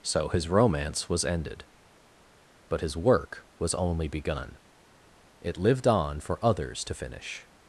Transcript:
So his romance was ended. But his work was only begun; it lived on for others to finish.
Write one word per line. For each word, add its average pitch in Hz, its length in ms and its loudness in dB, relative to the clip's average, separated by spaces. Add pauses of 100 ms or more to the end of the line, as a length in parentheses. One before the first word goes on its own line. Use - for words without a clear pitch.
So 76 280 -2
his 82 200 0
romance 85 600 2
was 85 160 0
ended. 82 400 -4 (1040)
But 80 120 -2
his 80 160 -4
work 85 520 2 (100)
was 85 180 -2
only 82 320 0
begun; 73 500 -4 (840)
it 85 160 -6
lived 127 300 4
on 76 340 2
for - 260 -4
others 95 400 0
to - 80 -8
finish. - 580 -10 (200)